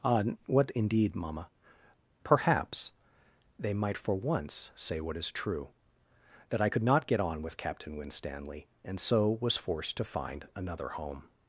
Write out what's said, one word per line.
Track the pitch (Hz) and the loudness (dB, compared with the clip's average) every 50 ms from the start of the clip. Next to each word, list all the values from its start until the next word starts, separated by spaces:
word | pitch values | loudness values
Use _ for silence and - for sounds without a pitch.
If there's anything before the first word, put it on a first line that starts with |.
| - | 4
"Ah, | 123 120 110 101 117 - - _ | 4 4 4 2 0 -2 -4 _
what | - 131 135 139 - | 2 4 4 4 4
indeed, | - 123 107 101 110 110 107 98 - | 0 0 0 2 4 4 4 2 0
mamma. | 90 87 80 78 78 87 - _ _ _ - - _ - - _ _ _ _ _ _ _ | -4 -6 -4 -6 -6 -8 -12 _ _ _ -20 -20 _ -20 -20 _ _ _ _ _ _ _
Perhaps, | - 151 139 - 175 147 - - - - - - - _ _ _ _ _ _ _ _ _ _ _ _ _ - | 6 6 6 8 4 4 2 0 2 4 4 4 4 _ _ _ _ _ _ _ _ _ _ _ _ _ -6
they | - 107 101 | -4 -2 0
might | 101 104 101 101 | 0 0 -2 -2
for | - - - 101 | -2 0 0 0
once | 95 107 139 170 - 73 73 - - - - - | 0 0 0 0 0 0 -2 -4 -6 -6 -8 -6
say | - - - 87 80 | -4 -2 -2 -2 -2
what | 78 82 78 | -2 -4 -2
is | 82 82 - | -2 -2 -2
true: | - - - 110 90 73 69 - _ _ _ _ _ _ _ _ _ _ _ _ - - - _ | -2 -2 -2 -2 -2 -2 -4 -8 _ _ _ _ _ _ _ _ _ _ _ _ -20 -20 -8 _
that | - 104 | 0 2
I | 104 104 | 2 2
could | - 120 110 | 2 2 2
not | 123 139 156 - - | 4 4 2 2 0
get | 123 101 | 0 0
on | 95 82 82 78 | 0 -2 -2 -4
with | 78 80 - - | -6 -8 -10 -8
Captain | - 78 76 - - 78 76 73 | -8 -8 -8 -8 -12 -10 -10 -10
Winstanley, | 71 73 - - - 73 69 71 71 73 73 76 - _ _ _ | -6 -6 -6 -4 -4 -6 -10 -8 -10 -12 -12 -14 -16 _ _ _
and | - 98 95 95 | -10 -8 -4 0
so | - - 123 107 104 107 113 113 | 2 2 4 4 4 2 0 0
was | 123 120 - - | 0 0 0 0
forced | - - 85 78 - - - - | 0 -4 -4 -2 -4 -4 -4 -4
to | 113 | -6
find | - - 78 67 64 67 71 - - _ | -4 -6 -6 -6 -6 -10 -12 -14 -12 _
another | 101 92 87 82 76 69 64 | -8 -8 -6 -6 -6 -8 -8
home." | - 73 76 71 71 69 - _ _ _ _ | -8 -8 -8 -8 -10 -12 -16 _ _ _ _